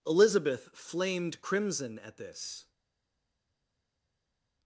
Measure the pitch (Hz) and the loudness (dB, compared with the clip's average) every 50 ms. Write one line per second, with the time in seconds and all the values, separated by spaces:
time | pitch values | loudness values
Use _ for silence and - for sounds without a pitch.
0 | _ 156 160 180 214 226 190 196 147 143 127 117 - - - - - - - 170 | _ 2 6 8 8 8 6 2 2 2 -2 -2 -6 -16 -20 -20 -14 -8 -4 -2
1 | 185 190 185 180 175 170 - - - - 190 202 208 202 165 143 139 117 110 107 | -2 0 0 -2 -4 -4 -6 -8 -4 -2 -2 0 0 -2 -2 -4 -6 -8 -10 -12
2 | 95 110 - - 107 90 - - - - - - - _ _ _ _ _ _ _ | -14 -16 -14 -12 -14 -12 -12 -14 -14 -14 -14 -16 -18 _ _ _ _ _ _ _
3 | _ _ _ _ _ _ _ _ _ _ _ _ _ _ _ _ _ _ _ _ | _ _ _ _ _ _ _ _ _ _ _ _ _ _ _ _ _ _ _ _
4 | _ _ _ _ _ _ _ _ _ _ _ _ _ | _ _ _ _ _ _ _ _ _ _ _ _ _